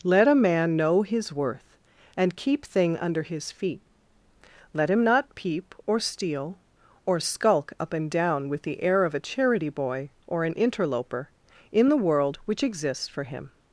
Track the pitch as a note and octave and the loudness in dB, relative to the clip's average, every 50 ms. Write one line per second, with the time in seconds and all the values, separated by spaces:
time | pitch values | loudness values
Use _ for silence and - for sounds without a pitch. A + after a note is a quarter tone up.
0 | - F3+ F3+ F#3+ A3 C#4+ D4 C#4 A3+ F#3 E3+ E3 E3 E3+ E3 D#3+ D#3 D#3 F3 G3 | 2 4 6 6 8 8 6 6 6 4 4 2 2 2 2 2 2 4 2 2
1 | G#3+ - A3+ A#3 G#3+ - D3+ C#3+ C#3+ B2+ - - _ _ _ _ _ _ _ _ | 2 0 -2 -4 -4 -4 -4 -4 -2 -2 -4 -6 _ _ _ _ _ _ _ _
2 | - _ - - F#3 F#3 F3+ - - C4+ C#4 C#4+ - - - G3 F3+ E3+ E3 - | -20 _ -2 0 0 0 0 -2 -2 -2 -2 -2 -4 -2 0 0 2 2 0 -2
3 | - F3 E3 D#3+ D3+ - E3 D3+ - - - - G3+ F#3 C3+ - _ _ _ _ | -2 -2 -2 -2 -4 -4 -8 -8 -8 -10 -10 -6 -6 -6 -6 -6 _ _ _ _
4 | _ _ _ _ _ _ _ _ - - - - - _ - D3+ D3+ D#3 F#3+ A3+ | _ _ _ _ _ _ _ _ -20 -20 -20 -20 -20 _ -2 -2 0 2 2 2
5 | A#3 A3+ A#3 C4+ C4+ _ _ - - F#3 D#3 E3+ - _ - - _ - G#3+ A3+ | 4 4 4 2 2 _ _ -8 -4 -4 -4 -4 -6 _ -20 -10 _ -2 -2 -2
6 | - - - - G3 F3 D3 C#3 C#3 E3 G3 _ _ _ _ _ _ _ _ _ | -2 -6 -6 -6 -4 -4 -4 -4 -6 -10 -12 _ _ _ _ _ _ _ _ _
7 | _ F#3+ F#3 D#3+ - - - - - A3 G3 D3 C#3+ - - _ D#3+ - E3 D#3+ | _ -2 -2 0 -2 -4 -6 2 2 4 4 4 0 -4 -10 _ -8 -6 -4 -6
8 | D#3 D3+ E3 E3 E3+ F3 D#3 C#3 C#3 C#3 C#3+ C#3+ - D#3 D3 - - F3+ F#3 G3 | -4 -2 -2 0 0 0 0 -2 -2 -4 -6 -6 -6 -8 -6 -2 0 0 2 2
9 | F#3 D#3+ C#3+ C#3+ - - - C4 C4 B3+ A#3+ F#3+ D#3 D3 - - C#3 B2+ B2+ C3 | 2 0 -2 -4 -6 -6 -4 0 0 2 2 0 -2 -4 -4 -4 -4 -2 -4 -6
10 | C#3 D3 _ _ _ - E3+ E3+ E3 E3 - - A3 B3 - - F#3 D3 B2+ A#2+ | -8 -10 _ _ _ -6 -4 -2 -2 -2 0 0 0 0 0 0 -2 -2 -2 -4
11 | B2 _ - B2 C#3+ _ _ _ _ _ _ - _ _ - G#3+ A#3+ C4+ D4+ C#4+ | -4 _ -6 -8 -8 _ _ _ _ _ _ -20 _ _ 2 2 4 4 4 2
12 | G3+ E3+ D3+ C#3+ C#3+ C#3+ C#3+ - - - G#3+ - C#4 C4 G#3 D#3 D3+ C#3 B2+ - | 2 2 2 2 2 0 -2 -6 -6 -6 -2 -2 -2 -4 -2 -4 -4 -4 -4 -4
13 | - - - D3 C#3 A#2+ C#3 C3 C#3+ C3+ _ _ _ _ | -10 -10 -8 -10 -8 -8 -10 -12 -12 -14 _ _ _ _